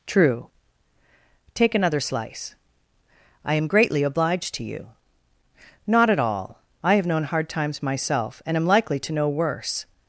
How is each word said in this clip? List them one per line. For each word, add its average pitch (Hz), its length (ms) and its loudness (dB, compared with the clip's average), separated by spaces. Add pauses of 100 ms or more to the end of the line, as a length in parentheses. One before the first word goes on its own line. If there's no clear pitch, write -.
'True. 131 420 2 (1040)
Take 233 220 0
another 175 240 2
slice.' - 560 -6 (920)
'I 139 100 0
am 156 120 0
greatly 156 360 2
obliged 165 520 0
to 123 100 -10
you.' 107 240 -10 (1000)
'Not 226 240 4
at 180 100 2
all. 104 400 -4 (220)
I 180 140 4
have 190 100 2
known 160 180 0
hard 156 260 -2
times 151 320 -4
myself, 135 640 -2
and 160 100 0
am 165 100 2
likely 185 340 2
to - 120 -8
know 151 160 0
worse. 143 580 -4 (240)